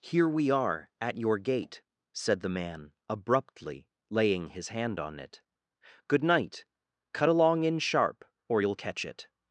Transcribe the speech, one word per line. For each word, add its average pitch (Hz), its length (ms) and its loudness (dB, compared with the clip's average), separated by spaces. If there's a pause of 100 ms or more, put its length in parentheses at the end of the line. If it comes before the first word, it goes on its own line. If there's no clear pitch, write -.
"Here 170 260 2
we 156 220 0
are 107 400 0 (100)
at 117 180 -4
your 110 200 2
gate," 104 460 -4 (280)
said 101 300 0
the 98 80 -4
man, 85 420 -6 (160)
abruptly, 101 800 -4 (220)
laying 104 380 0
his 85 220 -12
hand 113 300 -6
on 76 200 -8
it. 69 220 -18 (680)
"Good 143 160 2
night. 160 420 0 (480)
Cut 147 160 2
along 165 380 4
in 160 140 0
sharp, - 460 0 (220)
or 107 160 2
you'll 101 140 2
catch - 300 -8
it!" - 220 -14 (240)